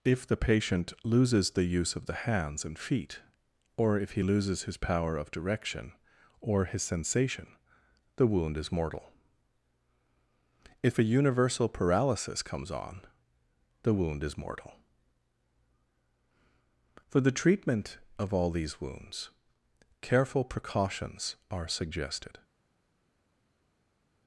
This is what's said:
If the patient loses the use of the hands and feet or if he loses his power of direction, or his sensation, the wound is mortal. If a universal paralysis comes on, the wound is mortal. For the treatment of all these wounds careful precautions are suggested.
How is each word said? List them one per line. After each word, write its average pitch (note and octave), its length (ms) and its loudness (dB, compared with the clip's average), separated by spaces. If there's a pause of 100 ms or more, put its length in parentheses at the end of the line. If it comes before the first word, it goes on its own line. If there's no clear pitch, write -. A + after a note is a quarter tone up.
If B2+ 220 4
the A#2+ 120 0
patient G#2+ 560 2 (100)
loses A#2 480 4
the F#2+ 120 2
use F2 320 0
of - 120 -6
the - 180 -6
hands D#2 400 -2
and D#2+ 120 -10
feet - 440 -4 (560)
or G#2+ 220 4
if G2 140 -4
he G2 100 0
loses G2 420 2
his - 140 -8
power E2 400 0
of D2 140 -6
direction, - 640 -6 (480)
or G2+ 240 2
his F#2+ 160 -6
sensation, G2 760 -2 (600)
the B2+ 80 6
wound E2 320 2
is D#2 160 -6
mortal. E2 300 -2 (1800)
If B2 160 2
a A#2+ 60 4
universal B2 680 2
paralysis G2 720 0
comes - 300 -8
on, C#2 300 -10 (840)
the A2+ 100 2
wound D#2 300 0
is D2+ 120 -6
mortal. - 380 -12 (2250)
For C#3 140 4
the C3+ 180 2
treatment D3 600 0 (180)
of G2+ 160 -2
all F2 160 2
these E2 320 -4
wounds - 480 -12 (720)
careful C3 420 2
precautions - 920 -4 (140)
are F2 180 -6
suggested. D#2 680 -6 (1900)